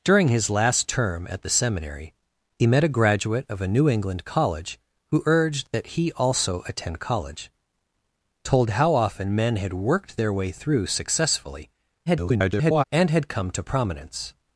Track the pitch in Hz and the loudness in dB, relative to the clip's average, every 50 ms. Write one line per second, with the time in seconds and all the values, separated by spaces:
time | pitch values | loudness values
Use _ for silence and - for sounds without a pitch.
0 | _ - 190 208 185 135 117 117 107 - 104 101 110 123 120 - - - - - | _ 6 4 6 6 4 4 2 2 0 0 2 2 2 2 0 -2 -2 -2 -2
1 | 120 98 85 85 87 92 87 - - - - - 123 120 107 87 78 73 73 71 | -2 -2 -4 -6 -8 -10 -10 -10 -4 -2 0 0 0 0 -2 -4 -6 -8 -12 -12
2 | 78 80 _ _ _ _ _ _ _ _ _ _ 120 113 120 143 160 160 131 120 | -14 -16 _ _ _ _ _ _ _ _ _ _ 4 4 6 4 4 2 2 2
3 | 113 107 104 104 - 110 110 127 131 - 110 98 95 92 101 127 156 151 117 107 | 4 4 4 2 0 -4 -4 -4 -4 -8 -8 -4 -2 0 2 2 2 2 2 0
4 | 98 98 92 87 - - - 160 156 107 82 76 87 - - _ _ _ _ _ | -2 -4 -6 -8 -10 -4 -2 0 0 0 -2 -6 -8 -12 -14 _ _ _ _ _
5 | _ _ - 156 - 156 160 165 160 160 151 135 - _ - 113 - - - 165 | _ _ -2 0 2 2 2 2 2 0 -4 -6 -8 _ -6 -6 -6 -4 -4 -2
6 | 170 165 - - 127 131 127 - - - 90 87 - - 101 - - - 82 - | -2 -2 -2 0 0 0 0 0 -2 -2 -4 -6 -6 -8 -10 -8 -8 -8 -8 -8
7 | - - 123 104 76 69 - - - - _ _ _ _ _ _ _ _ _ _ | -6 -4 -4 -4 -4 -8 -12 -14 -18 -18 _ _ _ _ _ _ _ _ _ _
8 | _ _ _ _ _ _ _ _ _ - 139 127 123 113 101 110 147 170 160 123 | _ _ _ _ _ _ _ _ _ 2 4 4 4 2 2 2 2 4 4 4
9 | 110 104 - - 95 98 101 107 110 120 117 98 95 95 92 92 95 117 165 196 | 2 0 -2 -4 -4 -2 0 0 2 0 0 -2 -4 -4 -6 -4 0 0 0 0
10 | - - - - 110 107 101 98 95 92 90 - - 147 151 120 92 - - - | -2 -6 -4 -2 -2 0 0 -2 -2 -4 -6 -6 -2 0 2 2 2 0 -4 -6
11 | 90 - - - 160 - - - - 71 69 71 78 _ _ _ _ _ _ _ | -2 -2 0 0 0 0 -2 -4 -4 -12 -12 -12 -14 _ _ _ _ _ _ _
12 | _ 165 175 - 87 87 127 101 95 95 104 104 151 165 156 151 139 _ - 156 | _ 0 0 0 2 2 2 2 2 2 2 2 2 2 2 2 2 _ 2 2
13 | 190 170 156 165 143 _ - 113 95 92 - - - - - 135 123 98 82 69 | 2 4 2 0 0 _ -4 -4 -4 -4 -4 -6 -6 -2 -2 -2 0 -2 -4 -6
14 | 65 - - - - - _ _ _ _ _ | -10 -14 -12 -12 -12 -12 _ _ _ _ _